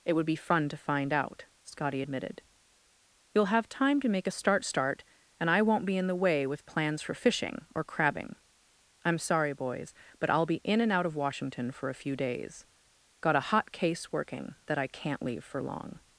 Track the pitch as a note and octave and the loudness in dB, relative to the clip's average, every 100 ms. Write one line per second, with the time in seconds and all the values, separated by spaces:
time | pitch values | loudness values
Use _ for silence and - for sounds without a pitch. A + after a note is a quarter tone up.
0 | - D#3+ D#3+ D#3+ - E3+ D3 D3 - C#3+ | 0 0 0 -2 2 2 2 -4 -2 0
1 | C#3 D3 - - - _ - - C#3+ C3+ | 2 0 0 -8 -20 _ -20 -6 -4 -2
2 | C3+ C3 - - _ _ _ _ _ _ | -4 -6 -8 -12 _ _ _ _ _ _
3 | _ _ _ G#3 G3 A3+ A3 - C4+ C#4+ | _ _ _ 2 4 2 0 0 2 4
4 | B3+ F#3+ F#3 - - G3 - - C3+ - | 2 2 0 0 2 2 0 0 0 -4
5 | - _ _ _ E3 F3+ G#3+ G#3+ F#3 F#3+ | -10 _ _ _ 2 4 4 2 0 0
6 | F#3 F3+ F#3 D3 C3+ D3 - - D3+ D3+ | 0 2 4 4 0 -4 -4 -2 0 -2
7 | - - A#3+ - F2 - - - D#3 - | -6 2 2 2 -6 -8 -8 -8 -6 2
8 | D3+ D3 - - _ _ _ _ _ _ | 2 2 -10 -14 _ _ _ _ _ _
9 | F3 E3 - E3 D3 C3+ C3 B2 - - | 0 0 2 2 2 -2 -4 -4 -10 -16
10 | - - D#3+ D#3 E3 E3+ - A3 A3+ F#3 | -20 -4 2 2 4 0 2 2 4 2
11 | F3+ D3+ C#3 - C#3 - A#2+ - C3+ B2+ | 0 0 -2 -2 -8 -4 -6 -4 -8 -6
12 | C#3+ C3+ C3 B2 - - - _ _ _ | -6 -2 -2 -4 -8 -14 -20 _ _ _
13 | _ _ E3 D3 - G#3+ - - F3 E3 | _ _ 2 2 4 2 2 -2 0 0
14 | - D3+ D3 C3+ - - - C#3+ C3+ - | -4 -4 -4 -8 -10 -14 -4 -2 -2 -4
15 | D#3 C#3+ B2+ A2+ - C#3 C3 - - - | -6 -4 -4 -6 -6 -6 -6 -8 -10 -16
16 | _ | _